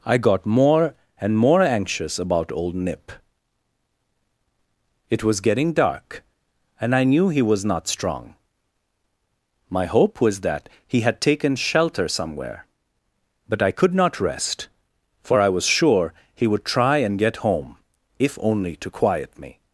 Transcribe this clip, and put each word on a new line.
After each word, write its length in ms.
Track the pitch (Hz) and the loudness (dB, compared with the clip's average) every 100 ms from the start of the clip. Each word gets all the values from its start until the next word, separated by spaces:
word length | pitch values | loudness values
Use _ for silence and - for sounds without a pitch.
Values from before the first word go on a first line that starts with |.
I 140 | - 123 | 0 2
got 280 | 117 95 | 4 2
more 500 | 107 117 139 156 160 - _ _ | 2 4 4 4 0 -4 _ _
and 180 | 101 110 | -2 2
more 240 | 123 175 | 4 4
anxious 560 | 180 113 92 - 78 - | 4 0 -2 -6 -6 -6
about 340 | 90 87 82 | -2 -2 -2
old 240 | 78 87 | -6 -4
Nip. 360 | 90 90 - - - _ _ _ _ _ _ _ _ _ _ _ _ _ _ _ _ _ _ _ | -4 -6 -6 -14 -20 _ _ _ _ _ _ _ _ _ _ _ _ _ _ _ _ _ _ _
It 140 | 113 | -2
was 180 | 110 104 | 0 2
getting 320 | 107 107 160 | 0 2 0
dark, 500 | 160 113 67 _ - _ _ _ _ _ _ | 2 0 -2 _ -20 _ _ _ _ _ _
and 160 | 117 | -2
I 80 | 131 | 0
knew 260 | 131 143 190 | 2 2 2
he 120 | 143 | 2
was 220 | 110 104 | 2 0
not 240 | 104 85 - | 0 -4 -4
strong. 480 | - 92 65 58 - _ _ _ _ _ _ _ _ _ _ _ _ _ | -6 -4 -6 -12 -20 _ _ _ _ _ _ _ _ _ _ _ _ _
My 160 | 92 | -4
hope 340 | 87 110 208 - | 0 2 2 2
was 220 | 113 95 | 0 0
that 260 | 92 73 - _ _ | -4 -6 -10 _ _
he 140 | 123 | 0
had 200 | 113 107 | 0 0
taken 340 | 147 151 143 | -2 0 -2
shelter 520 | 131 - 160 165 - 87 | -2 -2 0 -2 -2 -4
somewhere; 580 | - 82 73 62 52 - _ _ _ _ _ _ _ - | -4 -8 -8 -12 -14 -20 _ _ _ _ _ _ _ -8
but 140 | 104 | 0
I 100 | 98 | 0
could 220 | - 185 | 2 2
not 260 | 185 175 - | 2 0 0
rest, 500 | 90 67 - - - _ _ _ _ _ | -4 -4 -8 -8 -14 _ _ _ _ _
for 180 | - 110 | 0 2
I 100 | 101 | 2
was 160 | 92 | 0
sure 480 | - 143 160 101 82 _ _ | -2 2 2 2 0 _ _
he 140 | _ 117 | _ 0
would 180 | 104 | 0
try 320 | - 127 123 147 | -2 0 2 2
and 220 | 110 98 | 0 0
get 180 | 107 - | -2 0
home, 400 | 110 85 64 57 _ _ _ _ | -2 -2 -6 -18 _ _ _ _
if 200 | 139 - | -4 -2
only 340 | 110 107 90 78 | -2 0 -4 -8
to 140 | 95 | -14
quiet 480 | - 110 85 65 - | -2 0 0 -6 -16
me. 220 | 67 - _ | -20 -20 _